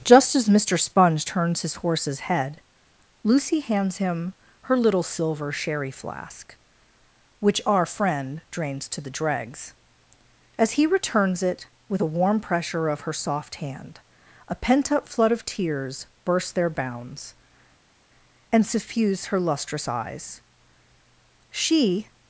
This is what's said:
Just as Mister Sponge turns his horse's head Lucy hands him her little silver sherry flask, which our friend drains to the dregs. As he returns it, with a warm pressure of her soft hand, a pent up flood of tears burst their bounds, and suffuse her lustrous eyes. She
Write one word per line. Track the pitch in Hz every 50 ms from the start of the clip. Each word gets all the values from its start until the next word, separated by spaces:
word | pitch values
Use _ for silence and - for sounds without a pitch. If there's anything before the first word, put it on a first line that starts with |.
| -
Just | - 240 262 277 - -
as | 277 220 208
Mister | 202 208 - - 185
Sponge | 165 - - _ 190 185 170 160 156 -
turns | - - 202 170 170 170 -
his | - 160 -
horse's | - - 170 165 156 - 151 139 139
head | - - 180 156 131 139 151 - _ _ _ _ _ _ _ _ _ _ _ _ -
Lucy | 214 240 277 - - 330 311
hands | 285 - 214 196 196 190 -
him | - 196 180 175 165 170 185 - _ _ _ _ _
her | - - 254
little | 254 233 220 190 185
silver | 165 - - - 165 160 156 147 147 143
sherry | 135 - - 165 151 147 139 135
flask, | 131 - - - - 69 - - - - - - - _ _ _ _ _ _ _ _ _ _ _ _ _ _ _ _ _
which | 208 202 202 - -
our | - 208 190 170
friend | - - - 208 185 156 139 135 131 143 160 _ _
drains | - 175 160 143 139 139 -
to | - - -
the | 139 135
dregs. | 135 - 160 156 143 123 117 110 151 - - - - _ _ _ _ _ _ _ _ _ _ _ _ _ _ _ _
As | - 226 214
he | - 285 302
returns | 311 370 381 - - - 214 196 190 180 175
it, | 190 180 180 - - - _ _ _ _
with | 202 180
a | 170
warm | 156 156 170 180 196 214 220
pressure | 214 - 180 170 165 - - 165 160 156
of | 147 143
her | - 160 156
soft | - - 170 143 147 143 - -
hand, | - 160 139 135 151 - - 160 - _ _ _ _ _ - - - -
a | - 180
pent | - - - 247 294 269 -
up | 294 294 -
flood | - - - 226 220
of | 233 220 -
tears | - - - 185 160 151 135 135 131 135 - - _ _ _ _
burst | 180 175 180 - - -
their | 190 175 170
bounds, | 160 - 131 127 120 120 120 127 147 - - - - _ _ _ _ _ _ _ _ _ _ _ _ _ _ _ _ _ _ _ _ _ _ _
and | - 226 208
suffuse | - - 220 - - - 226 220 202 196 180 -
her | - 208 185
lustrous | 180 170 143 139 - - - 147 - -
eyes. | 120 120 113 - - 156 - - - - _ _ _ _ _ _ _ _ _ _ _ _ _ _ _ _ _ _ _ _ _ _
She | - - - - 320 320 262 196 175 202 214 - _ _ _